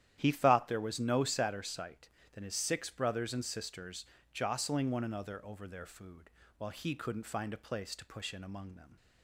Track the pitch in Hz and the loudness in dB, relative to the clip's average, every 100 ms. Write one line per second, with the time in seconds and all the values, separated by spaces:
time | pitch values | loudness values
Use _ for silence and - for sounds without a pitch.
0 | _ - 143 147 135 120 - 113 110 110 | _ 2 2 8 8 8 6 -2 0 0
1 | 117 123 135 - 110 101 - - 87 78 | 4 4 4 2 2 0 -6 -6 -8 -10
2 | - _ - - 101 - - 165 - - | -20 _ -18 -10 -6 -2 0 0 -2 2
3 | 127 113 117 123 123 110 - - 90 92 | 2 2 0 -2 -2 -6 -8 -8 -10 -10
4 | - - _ - 107 127 - 147 135 123 | -12 -20 _ -2 0 0 2 2 4 2
5 | 117 104 101 98 101 101 98 90 87 - | 0 -2 -4 -8 -8 -10 -10 -10 -12 -12
6 | 95 85 82 - - _ 104 - 165 143 | -14 -14 -20 -20 -20 _ -8 -2 -4 -2
7 | - 110 - 110 107 104 - 113 92 - | -2 -4 -2 -4 -2 -6 -4 -4 -4 -10
8 | - 110 - 95 95 98 95 90 73 90 | -10 -8 -8 -6 -8 -8 -10 -14 -18 -20
9 | - _ | -20 _